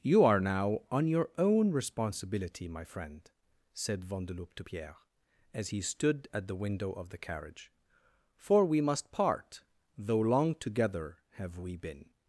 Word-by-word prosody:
'You 190 +11 +8
are 105 -2 +8
now 95 +2 0
on 140 +5 +2
your 165 0 +2
own 210 +4 +5
responsibility, 100 - -3
my 80 -1 -10
friend,' 80 -4 -12 0.4
said 100 -4 -4
Vandeloup 90 -2 -8
to - - -11
Pierre, - - -11 0.6
as 110 -4 -4
he 100 +1 -4
stood 140 - 0
at 105 -2 -5
the 95 - -5
window 100 -1 -4
of 90 -1 -11
the 85 - -12
carriage; - - -11 0.6
'for 205 0 +5
we 155 -3 +3
must 145 0 -1
part, - - -1 0.3
though 110 +1 0
long 135 +8 +3
together 105 - -2 0.2
have 90 -2 -10
we 90 0 -8
been. 80 -4 -12
105 Hz, 155 wpm, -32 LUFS, 90-140 Hz, 0.6 s, You